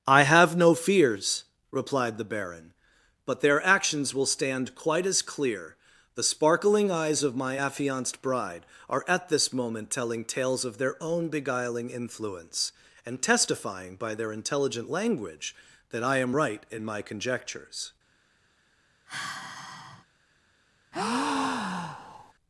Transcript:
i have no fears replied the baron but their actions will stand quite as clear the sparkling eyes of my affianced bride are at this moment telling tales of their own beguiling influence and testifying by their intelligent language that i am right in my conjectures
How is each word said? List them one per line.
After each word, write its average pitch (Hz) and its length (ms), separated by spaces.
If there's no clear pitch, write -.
i 139 160
have 165 340
no 170 160
fears 147 680
replied 123 480
the 113 80
baron 87 480
but 127 140
their 147 220
actions 156 520
will 135 100
stand 131 480
quite 160 320
as 190 160
clear 101 560
the 120 100
sparkling 202 640
eyes 156 320
of 135 140
my 131 220
affianced 135 680
bride 107 440
are 135 220
at 180 180
this - 240
moment 113 380
telling 117 340
tales 127 400
of 117 140
their 131 260
own 165 240
beguiling 123 640
influence 110 840
and 127 160
testifying 98 760
by 110 180
their 110 160
intelligent 120 580
language 139 680
that 113 140
i 135 140
am 123 180
right 120 360
in 110 140
my 107 180
conjectures 107 920